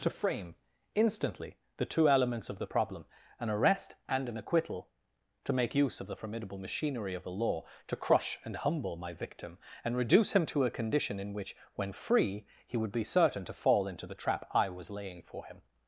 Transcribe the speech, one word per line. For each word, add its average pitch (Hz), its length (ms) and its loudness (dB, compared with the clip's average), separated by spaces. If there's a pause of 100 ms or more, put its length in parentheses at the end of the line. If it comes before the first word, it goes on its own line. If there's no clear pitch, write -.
To - 80 2
frame, 110 460 -2 (400)
instantly, 135 640 0 (200)
the 165 80 0
two 160 240 4
elements 123 400 4
of 101 80 -6
the 107 80 -4
problem 101 420 0 (360)
an 113 80 -2
arrest 123 460 2 (120)
and 135 220 -2
an 110 80 -6
acquittal; 107 520 -2 (540)
to - 80 -2
make 127 240 0
use 143 240 2
of 95 80 -6
the 98 80 -4
formidable 107 420 -8
machinery 101 580 -4
of 90 100 -6
the 90 80 -4
law 98 320 0 (240)
to - 80 -2
crush - 480 2
and 110 100 -6
humble 127 400 -2
my 87 180 -6
victim, - 460 -10 (240)
and 120 140 -2
reduce 156 400 4
him 170 80 4
to 143 180 0
a 123 80 2
condition 110 480 -2
in 101 140 -6
which, 101 240 -8 (180)
when 98 160 -2
free, 107 560 0 (180)
he - 120 -4
would 110 160 0
be 117 100 0
certain 156 400 2
to 95 100 -8
fall 104 360 2
into 90 180 -8
the 98 80 -10
trap - 380 -4
I 107 160 2
was 90 200 -8
laying 101 320 -8
for - 260 -14
him!" 92 160 -16 (240)